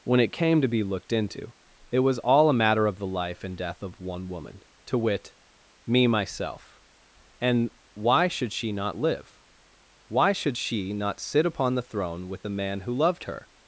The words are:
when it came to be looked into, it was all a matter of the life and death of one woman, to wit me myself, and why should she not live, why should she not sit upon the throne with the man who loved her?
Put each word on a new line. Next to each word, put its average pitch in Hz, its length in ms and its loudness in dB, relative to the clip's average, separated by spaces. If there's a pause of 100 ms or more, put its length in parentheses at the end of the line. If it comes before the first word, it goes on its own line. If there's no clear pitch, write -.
when 123 160 4
it 113 120 4
came 165 300 2
to 135 60 2
be 113 160 0
looked 95 300 -4
into, 107 400 -2 (380)
it 127 80 2
was 131 200 2
all 147 300 6
a 143 40 4
matter 110 340 4
of 98 120 -2
the 101 80 -4
life 90 360 -4
and 92 140 -6
death 87 260 -6
of 92 160 -12
one 92 280 -8
woman, 90 360 -10 (220)
to - 120 -2
wit 110 360 -2 (520)
me 123 220 4
myself, 98 720 -2 (580)
and 120 300 2 (240)
why 123 340 2
should 123 260 -4
she 110 180 -6
not 101 260 -4
live, 131 420 -4 (680)
why 139 240 2
should 143 260 -2
she 101 360 -4
not 101 260 -4
sit 156 260 0
upon 131 300 0
the 127 60 0
throne 90 460 -6
with 92 180 -10
the 107 60 -8
man 98 320 -4
who 120 120 -6
loved 160 320 0
her? - 240 -10 (180)